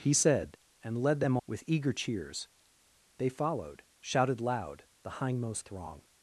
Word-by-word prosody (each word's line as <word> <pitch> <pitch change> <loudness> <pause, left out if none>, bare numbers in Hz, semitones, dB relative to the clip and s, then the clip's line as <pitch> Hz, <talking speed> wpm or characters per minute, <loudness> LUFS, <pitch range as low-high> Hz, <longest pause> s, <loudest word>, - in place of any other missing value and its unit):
He 145 - +4
said, 135 - +5 0.3
and 115 +1 -4
led 145 +4 +3
them; 130 -2 +3
with 110 - -7
eager 145 -5 +2
cheers - - -4 0.7
They 130 0 0
followed; 150 - -3 0.2
shouted 130 -2 +2
loud 115 -13 -3 0.2
the - - -9
hindmost 120 -5 -2
throng. 90 -5 -12
125 Hz, 145 wpm, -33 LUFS, 115-140 Hz, 0.7 s, said